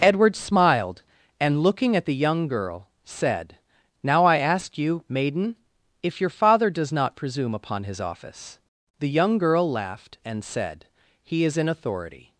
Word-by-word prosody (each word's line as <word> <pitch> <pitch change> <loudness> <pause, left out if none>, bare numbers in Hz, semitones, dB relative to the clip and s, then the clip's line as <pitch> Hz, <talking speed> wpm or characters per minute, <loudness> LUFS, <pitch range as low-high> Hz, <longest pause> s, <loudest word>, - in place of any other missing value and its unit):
Edward 200 +2 +6
smiled, 170 - +3 0.4
and 145 +1 +2
looking 205 +6 +3
at 170 -2 0
the 145 -4 -1
young 155 +3 +1
girl, 95 - -5 0.2
said: - - -4 0.5
"Now, 150 +6 +5
I 165 -3 +7
ask 165 +5 -1
you, 160 +2 -2
maiden, 145 - -2 0.5
if 175 0 -4
your 185 - +1
father 220 +3 +5
does 160 -4 -4
not 135 -4 0
presume 130 -5 -4
upon 100 -1 -7
his 100 -1 -9
office." 85 -1 -10 0.4
The 145 - -2
young 180 +10 +3
girl 165 -2 +2
laughed, 100 -5 -8
and 110 -2 -7
said: - - -7 0.4
"He 165 0 -1
is 155 - -1
in 160 0 +1
authority." 85 - -7
155 Hz, 160 wpm, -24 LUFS, 125-175 Hz, 0.5 s, I